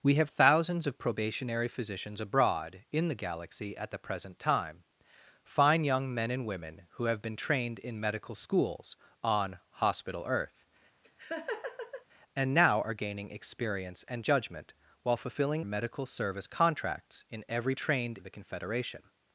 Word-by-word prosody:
We 140 0 +7
have 155 0 +4
thousands 165 +2 +6
of 140 -1 -2
probationary 115 +1 -1
physicians 105 -3 -6
abroad 95 -4 +2
in 160 +3 +2
the 155 - -1
galaxy 95 +2 -6
at - - -7
the - - -7
present - - -7
time, 80 +3 +1 0.6
fine 150 +3 +6
young 135 -2 +2
men 115 -1 0
and 125 -2 -2
women 90 -2 -7
who - - -6
have 115 -2 +1
been 110 0 -5
trained 120 -2 0
in 115 -2 -8
medical 105 0 -2
schools - - 0 0.3
on 100 -3 +1
Hospital - - 0
Earth, - - -2 1.7
and 135 0 +1
now 175 +1 +8
are 115 - -3
gaining 100 -1 -5
experience 100 -4 -3
and 120 -3 -6
judgment - - +1 0.3
while 120 -1 +3
fulfilling 145 +6 -1
medical 120 +6 -4
service 100 -4 -2
contracts 165 -2 +1
in 110 -1 -10
every 120 +3 0
trained 125 -5 0
of - - -16
the - - -12
confederation. 115 +7 -5
115 Hz, 145 wpm, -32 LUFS, 105-135 Hz, 1.7 s, now